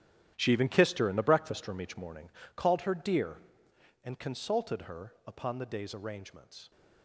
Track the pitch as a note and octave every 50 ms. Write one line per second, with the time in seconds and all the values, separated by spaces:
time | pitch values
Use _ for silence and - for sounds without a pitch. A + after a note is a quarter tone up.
0 | _ _ _ _ _ _ _ - - B2 A#2+ A2+ C3 C3 - - F3+ - - -
1 | A#2 G2+ F#2 G#2+ G#2+ C#3+ D#3 D#3 - - - - - - F#2+ F#2 F2+ - - -
2 | F2+ E2+ D#2+ D#2 D#2+ F2 _ - - - _ - - F3+ F3+ F3 - G3 F#3+ E3
3 | - G#3 F#3 D3 G2+ E2 - - - - _ _ _ _ _ _ - - _ _
4 | _ B2 B2+ _ - C#3+ B2+ - - - G#3 A#3 A3+ - B2 F#2+ E2+ - F2 E2
5 | F#2+ A2 - _ _ - - - - B2+ A#2+ C3 B2+ A2+ A#2 G#2 G2+ G2 - G#2
6 | G2 A2 G#2 G2 F#2+ - - D#2+ - _ - - - - _ _ _ _ _ _